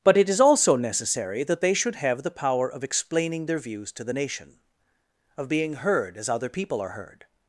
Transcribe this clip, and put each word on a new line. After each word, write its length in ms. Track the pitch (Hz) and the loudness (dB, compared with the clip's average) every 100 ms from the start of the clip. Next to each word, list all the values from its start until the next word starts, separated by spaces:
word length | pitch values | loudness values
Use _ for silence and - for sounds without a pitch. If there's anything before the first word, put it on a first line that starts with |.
But 140 | - 196 | 6 6
it 120 | 196 | 4
is 120 | 196 | 6
also 340 | 269 294 - | 6 6 4
necessary 680 | 131 120 - 113 - 95 107 | 2 0 -4 -4 -4 -4 -6
that 180 | 147 165 | -2 0
they 120 | 185 | 2
should 220 | 196 240 | 0 -2
have 280 | - 143 123 | -2 -2 0
the 140 | 160 - | -4 -4
power 340 | 139 127 127 | -2 0 -2
of 120 | 131 | -4
explaining 640 | 135 - - 165 165 165 | -6 -6 -2 -2 0 -4
their 140 | 160 160 | -4 -4
views 320 | 120 107 104 | -4 -10 -10
to 100 | - | -10
the 120 | 117 | -6
nation; 460 | 127 139 - 71 _ _ _ _ _ _ _ _ - | -4 -4 -6 -14 _ _ _ _ _ _ _ _ -10
of 140 | 135 | -2
being 240 | 156 160 | -2 -2
heard 420 | 139 160 175 95 95 | -2 0 0 -2 -6
as 140 | 113 | -4
other 180 | 117 123 | -2 -2
people 320 | 185 190 120 | -6 -4 -4
are 160 | 95 104 | -6 -10
heard. 300 | 90 - - _ | -14 -18 -20 _